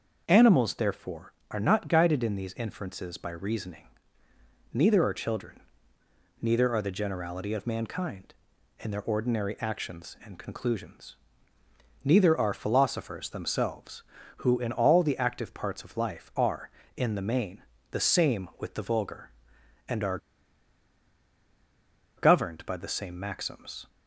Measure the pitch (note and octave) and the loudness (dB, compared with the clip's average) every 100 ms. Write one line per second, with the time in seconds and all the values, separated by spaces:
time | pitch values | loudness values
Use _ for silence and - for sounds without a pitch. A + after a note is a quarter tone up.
0 | _ _ - F#3+ A#3+ D#3 A2+ - G#2 - | _ _ 6 8 10 8 4 2 0 0
1 | - E2 F2 _ _ G#2+ A2+ G#3 - D#3+ | -8 -10 -12 _ _ -2 2 2 4 4
2 | E3+ D3 A2+ G2+ F#2+ - A2+ - F#2+ - | 4 2 0 -2 -6 -6 -8 -6 -10 -8
3 | F2+ E2+ F2 E2+ G2 A2 F#2 D#2 - _ | -10 -8 -8 -6 -4 -4 -6 -14 -20 _
4 | _ _ _ _ - _ _ A2+ F#3 G3+ | _ _ _ _ -20 _ _ 2 4 4
5 | A#2 F#2+ - A2 - - - _ _ _ | 2 0 -4 -4 -6 -18 -20 _ _ _
6 | _ _ _ _ A2+ A#2 B2 A#2 G2 F#2 | _ _ _ _ 0 2 2 2 -2 -4
7 | G2+ F#2 F2 F2 G2+ G#2+ A#2+ A2+ A2+ - | -4 -4 -6 -6 -4 -4 -2 -4 -4 -6
8 | F3+ G2 - - _ _ _ _ A2 G2+ | -6 -8 -16 -20 _ _ _ _ -6 -6
9 | A2 G#2+ A#2 A2+ G2+ - A2 G#2+ - E2+ | -2 -2 0 0 -2 -4 -6 -4 -8 -10
10 | E2 - G#2+ F#2 - - A#2+ A2 E2 - | -14 -18 -16 -14 -12 -4 -2 -2 -6 -18
11 | - - _ _ _ _ _ _ _ _ | -20 -20 _ _ _ _ _ _ _ _
12 | C3 F#3 F3+ C#3+ A2 - G#2+ B2 C3+ - | 4 6 6 4 0 0 2 4 2 0
13 | - E2+ - G2 E2 - A2 - - - | -10 -12 -8 -8 -6 -2 -2 -4 -16 -20
14 | _ - - - B2+ B2+ A#2+ A#2+ A#2+ F3 | _ -20 -20 -2 0 0 -2 2 4 6
15 | D#3 C3+ B2 - A2 - G2+ - - - | 4 0 -2 -2 -10 -6 -6 -6 -8 -4
16 | A2+ E2 - - A#2+ E2 - - - - | -4 -6 -10 -2 0 -2 -10 -20 -20 -4
17 | B2 G2+ G2 B2 G2 F#2+ - _ _ G#2+ | -2 0 0 -2 -2 -10 -20 _ _ -4
18 | - - D#3+ G#2+ F#2 - - - G#2 A2+ | 0 2 2 0 -6 -10 -8 -8 -2 -2
19 | G2 - - _ _ - _ _ - A2 | -2 -10 -18 _ _ -20 _ _ -6 -2
20 | G2+ F#2 _ _ _ _ _ _ _ _ | -2 -4 _ _ _ _ _ _ _ _
21 | _ _ _ _ _ _ _ _ _ _ | _ _ _ _ _ _ _ _ _ _
22 | _ _ D3+ E3+ F#2+ E2 - F2+ F#2 - | _ _ 4 4 2 -6 -6 -6 -6 -6
23 | F#2 F2 G2+ - - - - - - _ | -6 -6 -6 -6 -10 -12 -16 -16 -18 _